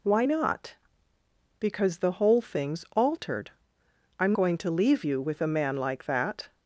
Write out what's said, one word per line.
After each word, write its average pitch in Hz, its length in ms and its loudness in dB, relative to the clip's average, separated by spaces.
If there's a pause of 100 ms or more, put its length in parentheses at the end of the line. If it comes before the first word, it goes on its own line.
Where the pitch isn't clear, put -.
"Why 214 220 2
not?" 294 540 -2 (800)
"Because 202 400 -2
the 180 240 0
whole 226 180 6
thing's 147 520 -6
altered! 220 580 -2 (680)
I'm 196 160 2
going 180 240 2
to 170 140 -4
leave 214 340 2
you 135 160 0
with 151 180 -4
a 156 160 0
man 139 220 -2
like 135 280 -4
that!" 139 440 -4 (160)